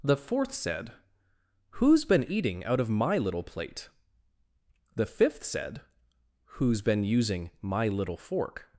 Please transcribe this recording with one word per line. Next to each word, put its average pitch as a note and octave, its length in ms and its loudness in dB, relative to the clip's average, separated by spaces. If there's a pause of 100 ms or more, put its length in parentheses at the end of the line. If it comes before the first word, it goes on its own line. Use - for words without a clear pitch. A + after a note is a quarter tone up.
The C#3 140 4
fourth B3+ 340 -2
said: F2 420 -8 (800)
'Who's D4+ 300 6
been E3+ 180 4
eating A2+ 420 -4
out B2 140 0
of A#2 100 0
my A#2+ 300 2
little F2+ 240 -2
plate?' - 460 -10 (1080)
The A2 100 0
fifth - 380 2
said: - 380 -8 (720)
'Who's A#2 240 2
been G#2 240 2
using G2+ 460 0 (100)
my G2+ 280 0
little G2 280 -2
fork? - 500 -6 (120)